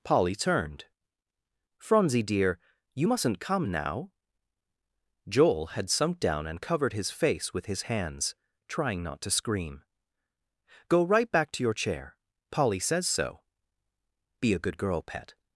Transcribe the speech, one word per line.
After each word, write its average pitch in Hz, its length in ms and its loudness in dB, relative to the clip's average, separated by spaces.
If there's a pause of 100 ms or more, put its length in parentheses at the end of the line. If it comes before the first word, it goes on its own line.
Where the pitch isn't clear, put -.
Polly 101 320 4
turned. 95 500 -2 (920)
"Phronsie 156 460 2
dear, 98 360 2 (340)
you 147 140 0
mustn't 196 360 0
come 185 300 -2
now." 80 400 -6 (1160)
Joel 104 400 4
had - 220 -6
sunk 175 300 0
down 78 280 0
and 82 140 -8
covered 143 320 -2
his 101 180 -4
face 117 420 -2
with 90 120 -4
his 95 180 -6
hands, 82 520 -4 (320)
trying 110 360 -2
not 73 200 -8
to 98 80 -6
scream. 82 520 -4 (1040)
"Go 175 160 6
right 220 260 2
back 156 220 2
to - 100 -4
your 113 120 2
chair, 73 420 -4 (340)
Polly 113 280 2
says 175 280 -2
so. - 360 -2 (960)
Be 113 120 4
a 87 60 2
good 87 180 -4
girl, 92 260 0
Pet." - 320 -12 (200)